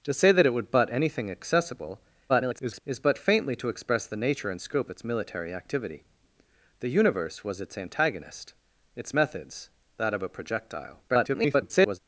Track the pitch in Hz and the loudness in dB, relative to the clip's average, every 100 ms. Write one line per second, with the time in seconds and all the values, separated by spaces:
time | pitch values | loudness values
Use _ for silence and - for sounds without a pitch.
0 | - 135 190 185 143 120 - 127 113 120 | -4 4 6 8 6 4 2 2 4 2
1 | 151 - 104 90 - 170 165 - 78 95 | 0 -2 -6 -8 0 0 0 -10 -10 -12
2 | _ _ _ 127 127 117 127 107 - 131 | _ _ _ 2 2 -4 -6 -8 -8 0
3 | 143 131 - 214 170 123 123 - - 113 | 2 2 4 2 2 -4 -4 -6 -2 -2
4 | - 110 123 143 104 90 - 143 - 92 | -2 -4 -2 -2 -4 -8 -4 -4 -4 -8
5 | 117 117 - 90 85 90 - 143 104 76 | -4 -4 -4 -6 -6 -8 -6 -6 -4 -10
6 | _ _ _ _ _ _ _ _ 123 156 | _ _ _ _ _ _ _ _ 0 4
7 | 220 95 80 - 104 92 95 - 90 - | 4 2 -4 -6 -8 -6 -8 -10 -8 0
8 | 156 92 73 - - _ _ _ _ - | 0 0 -12 -16 -18 _ _ _ _ -14
9 | - 147 151 87 131 - - _ _ - | -4 0 0 -2 -12 -18 -18 _ _ -4
10 | 110 101 95 - - 113 _ 78 65 - | -2 -2 -6 -8 -6 -6 _ -12 -12 -18
11 | _ 123 117 135 147 135 98 - 196 98 | _ 2 2 0 2 2 2 2 4 2